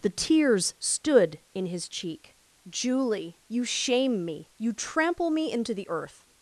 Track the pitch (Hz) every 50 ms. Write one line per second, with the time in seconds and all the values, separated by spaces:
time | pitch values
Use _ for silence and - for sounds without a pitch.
0 | - 202 - - - - 320 311 302 269 226 190 175 - - _ - - - -
1 | - 302 294 240 180 160 151 - _ _ _ 190 190 175 175 175 - - - -
2 | - 170 156 - - - _ _ _ _ _ _ _ 185 170 - - 247 254 262
3 | 269 240 214 190 160 170 170 _ _ _ 220 240 247 233 - - - 269 240 254
4 | 269 262 240 196 170 170 156 156 160 _ _ _ 220 233 214 - - - - 320
5 | 311 339 349 - 349 330 311 311 311 277 - 240 226 240 220 185 185 - 170 156
6 | 147 143 - - _ _ _ _